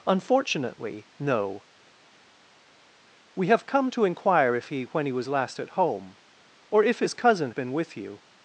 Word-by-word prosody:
"Unfortunately, 185 - 0
no. 105 -9 -2 1.7
We 185 -2 -1
have 230 +2 +4
come 270 -1 +1
to 235 -4 +1
inquire 175 - +3
if 120 - -5
he 140 -5 -5
when 150 +4 -3
he 135 - -3
was 125 0 -4
last 135 -3 -2
at - - -8
home 95 -1 -2 0.5
or 215 0 +5
if 235 +2 +2
his - - -1
cousin 185 - +3
been 125 +3 -6
with 160 +2 -4
you?" 100 - -12
145 Hz, 155 wpm, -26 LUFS, -, 1.7 s, or